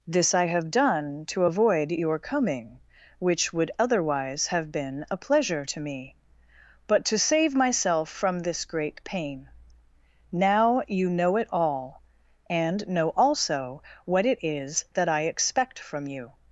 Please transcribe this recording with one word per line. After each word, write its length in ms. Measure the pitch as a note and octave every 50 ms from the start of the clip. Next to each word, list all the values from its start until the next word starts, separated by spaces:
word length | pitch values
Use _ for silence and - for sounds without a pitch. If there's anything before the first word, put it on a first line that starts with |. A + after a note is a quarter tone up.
| _
This 260 | - E3 F3+ E3+ - -
I 140 | F3+ F3
have 240 | E3 F3 F3 E3 D#3+
done 540 | D#3 A#3+ C#4+ C4 F#3 D3+ D3 D3 C#3+ D3 D#3
to 180 | - - G3 F3+
avoid 480 | F3 E3 G3+ A3+ A3+ F#3 D#3 D3 D3
your 260 | F3 E3 E3+ D#3+ D#3
coming, 640 | D#3 - - C4 D4 B3+ F#3 C#3 B2 A2+ G#2+ A#2+ - - _ _ - - - -
which 340 | _ F3+ F3+ F3 - - -
would 180 | - E3 E3 D#3+ -
otherwise 680 | - A3+ B3 B3+ G3+ D#3+ D3+ C#3+ C#3 C3+ C3 C3+ C#3+ -
have 260 | - F3+ E3+ D#3+ D#3
been 320 | D3+ D#3 C#3 C3+ C3+ C#3+ D3+ -
a 60 | G3
pleasure 480 | F#3 - - C#4 D4+ C4+ G3+ E3+ D3 C#3
to 160 | - - D#3
me, 340 | D3 D3 C#3 C3 B2+ C3+ _ _ _ _ _ _ _ _ - - - - _ _ _
but 180 | - G#3+ G#3 -
to 120 | - A3 G#3
save 340 | - - D4+ D#4 D#4+ D#4
myself 560 | C4+ C4 C4 B3+ A#3+ - - F#3+ E3+ D#3+ D#3 -
from 300 | - - - F#3 F3+ F3
this 260 | E3 F3 D#3+ - -
great 380 | - - D#3+ D3+ D3+ - -
pain. 480 | _ - - F#3 D#3 C#3+ C#3 C3+ C#3 - - - - - - - _ _ _ _ _ _ _ _ _ _
Now 520 | - F3 F#3+ G3 G3+ G#3+ A3+ A#3 B3 B3+ -
you 240 | - G3+ F#3 F#3 F3+
know 260 | F3+ F3 F3 F3+ F#3+
it 120 | A3+ - -
all, 500 | - F3 E3 D#3 C#3+ C3+ C3 C3 D3 - - _ _ _ _ _ _ _ _ _
and 380 | F3 E3 E3 E3 F3+ G#3 G#3
know 220 | - F#3 E3+ D#3+ D#3+
also 720 | - - B3 C#4 D4+ - - - D#3 C#3 C3 B2 C3 D#3 - - - - _
what 200 | - F3+ F#3 G3
it 140 | C4 C4 -
is 440 | - D#3+ D3+ C#3+ C#3 C#3 D#3+ - - _ _
that 140 | F#3+ F3 E3+
I 140 | D#3 D3+
expect 580 | D#3 D#3+ - - - - - C4 B3+ B3 - -
from 260 | - - - D3 C#3+
you." 240 | C#3 C#3 C3+ A#2+ A#2 - _ _ _